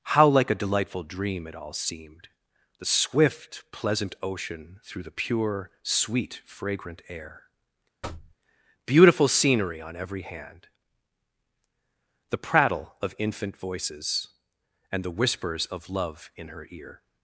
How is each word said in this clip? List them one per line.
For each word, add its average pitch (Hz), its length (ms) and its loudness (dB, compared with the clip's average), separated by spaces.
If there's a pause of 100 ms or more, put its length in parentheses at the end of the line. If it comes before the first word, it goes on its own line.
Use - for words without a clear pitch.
How 151 240 8
like 139 220 4
a 110 60 4
delightful 98 480 -2
dream 90 440 -4
it 80 80 -14
all 76 180 -12
seemed 80 540 -8 (520)
the 92 60 -10
swift, - 840 2
pleasant 104 520 -2
ocean 90 600 -8
through - 200 -10
the - 80 -10
pure, 107 580 -2 (140)
sweet, - 600 0
fragrant 98 640 -8
air; 80 360 -14 (1400)
beautiful 156 440 8
scenery 101 520 2
on 80 160 -12
every 92 260 -8
hand; 82 440 -16 (1600)
the 113 80 -4
prattle 104 600 2
of 98 160 -4
infant 104 400 -4
voices 87 760 -6 (600)
and 95 140 -4
the 90 100 -4
whispers 87 520 -2
of 87 220 -12
love 90 480 -6
in 82 120 -14
her 80 240 -14
ear. 69 300 -16 (220)